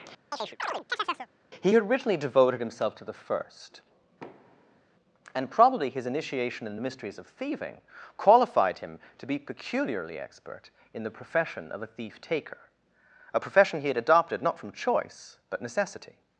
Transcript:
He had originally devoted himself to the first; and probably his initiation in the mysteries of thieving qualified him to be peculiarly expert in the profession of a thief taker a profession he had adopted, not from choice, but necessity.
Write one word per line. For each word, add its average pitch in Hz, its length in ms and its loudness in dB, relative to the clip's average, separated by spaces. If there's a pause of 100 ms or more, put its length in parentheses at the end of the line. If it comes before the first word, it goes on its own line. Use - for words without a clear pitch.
(1600)
He 190 140 4
had 220 120 6
originally 220 320 0
devoted 127 440 4
himself 113 360 -4
to - 80 -20
the 107 80 -10
first; - 720 -8 (1500)
and 131 160 -4
probably 226 400 4
his 120 160 -8
initiation 123 600 -4
in 104 100 -8
the 107 60 -10
mysteries 120 380 -8
of 90 80 -16
thieving 247 540 -10 (360)
qualified 160 600 6
him 82 200 -12 (200)
to - 80 -14
be 143 120 -4
peculiarly 113 800 -6
expert - 520 -16 (220)
in 113 100 -10
the 107 80 -6
profession 117 600 -6
of 104 120 -8
a 110 40 -10
thief - 340 -14
taker - 380 -6 (760)
a 113 60 2
profession 170 420 4
he 143 60 -4
had 131 100 0
adopted, 123 460 4
not 165 160 0
from 101 140 -12
choice, - 640 -4 (100)
but - 140 -8
necessity. - 560 -6 (220)